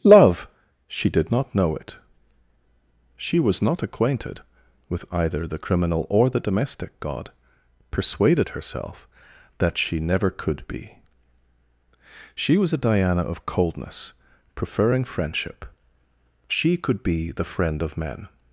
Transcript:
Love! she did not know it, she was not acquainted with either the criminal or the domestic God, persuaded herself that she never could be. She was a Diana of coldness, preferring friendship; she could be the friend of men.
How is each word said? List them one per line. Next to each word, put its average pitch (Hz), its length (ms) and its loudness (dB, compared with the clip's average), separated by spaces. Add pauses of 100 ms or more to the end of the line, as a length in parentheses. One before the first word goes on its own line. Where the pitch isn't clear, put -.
Love! 180 440 8 (400)
she - 220 -2
did 82 240 2
not 123 220 -2
know 87 220 2
it, - 240 -12 (1160)
she - 220 0
was 117 220 2
not 135 220 0
acquainted 113 560 -4 (500)
with 87 220 -4
either 82 360 -2
the 78 120 -6
criminal 85 500 0
or 117 200 2
the 123 100 -2
domestic - 640 -4
God, 71 300 -8 (600)
persuaded 117 580 0
herself - 600 -10 (500)
that 87 180 0
she - 220 -4
never 92 320 0
could - 380 -6
be. - 300 -12 (1300)
She - 240 2
was 180 160 2
a 156 40 0
Diana 95 460 2
of - 220 -6
coldness, - 680 -4 (420)
preferring 123 480 0
friendship; - 640 -8 (840)
she 175 300 0
could 123 260 -4
be 82 300 -2
the 87 100 -6
friend 82 400 -2
of 78 140 -6
men. 80 320 -10 (240)